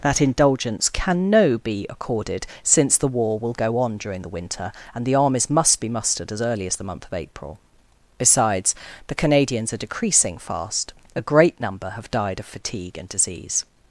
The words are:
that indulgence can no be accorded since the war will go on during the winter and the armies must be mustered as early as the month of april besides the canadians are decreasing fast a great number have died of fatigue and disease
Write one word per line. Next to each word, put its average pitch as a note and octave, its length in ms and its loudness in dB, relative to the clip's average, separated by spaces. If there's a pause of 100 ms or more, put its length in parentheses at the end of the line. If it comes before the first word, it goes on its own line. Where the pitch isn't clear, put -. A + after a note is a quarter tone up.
that C#3+ 200 2
indulgence C3+ 680 2
can F#3 400 0
no G3 280 6
be G#2+ 320 -4
accorded G#2 580 -6 (160)
since C#3 340 4
the D3 100 2
war A#2 300 0
will A#2 160 -2
go A#2 240 0
on A#2+ 200 0
during F#2+ 260 -8
the E2+ 60 -10
winter F2 420 -6 (240)
and A#2+ 100 -4
the C3 100 2
armies C3+ 340 2
must D#3 300 4
be A2 100 -4
mustered A2 420 -4
as G#2+ 100 -6
early A2+ 260 -2
as F2+ 80 -4
the - 80 -14
month F2+ 220 -10
of - 80 -12
april D2+ 460 -10 (580)
besides A2 580 2 (320)
the - 80 -8
canadians C#3 580 2
are A2 100 -8
decreasing A2 540 0
fast - 560 -6 (220)
a B2+ 60 -4
great D#3 380 4
number F#2+ 320 -6
have G#2+ 180 -14
died G2+ 300 -2
of G#2 80 -14
fatigue - 500 -10
and F#2 120 -12
disease - 540 -4 (260)